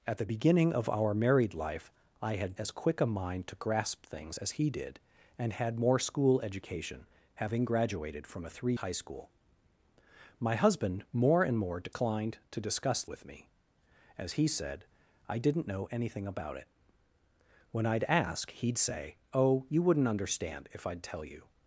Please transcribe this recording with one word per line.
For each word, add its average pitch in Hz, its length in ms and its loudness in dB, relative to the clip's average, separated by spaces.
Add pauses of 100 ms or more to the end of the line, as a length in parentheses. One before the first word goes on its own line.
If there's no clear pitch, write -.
At 113 100 -2
the 113 80 -2
beginning 165 480 4
of 117 160 0
our 107 240 2
married 117 400 6
life 78 380 -4 (320)
I 110 120 -2
had 95 220 -2
as 104 120 -4
quick - 300 0
a 143 60 6
mind 92 400 -2
to - 100 -12
grasp - 480 -2
things 78 340 -10
as - 160 -6
he 151 180 -2
did, 67 300 -8 (380)
and 117 140 -2
had 117 280 -2
more 123 200 6
school 131 420 4
education, 98 640 -8 (300)
having 117 280 -2
graduated 101 640 -2
from 90 180 -10
a 82 60 -10
three' 123 260 -2
high 95 140 -4
school. - 400 -10 (1080)
My 117 160 0
husband 104 560 2
more 143 300 6
and 120 140 2
more 90 220 -2
declined 110 600 -4 (120)
to 117 100 -6
discuss 107 460 -2
with - 180 -14
me; - 240 -18 (680)
as 92 180 -8
he 156 120 4
said, - 380 -4 (440)
"I - 80 -4
didn't 147 300 0
know 98 240 -4
anything 110 360 -4
about 82 300 -6
it." 69 120 -14 (1040)
When 113 140 0
I'd 113 180 2
ask 120 460 0
he'd 120 280 -2
say, 76 380 -4 (160)
"Oh, 135 360 4
you 160 140 2
wouldn't 147 300 4
understand 82 600 -4
if - 140 -10
I'd 87 160 -6
tell 80 220 -8
you." 73 240 -16 (180)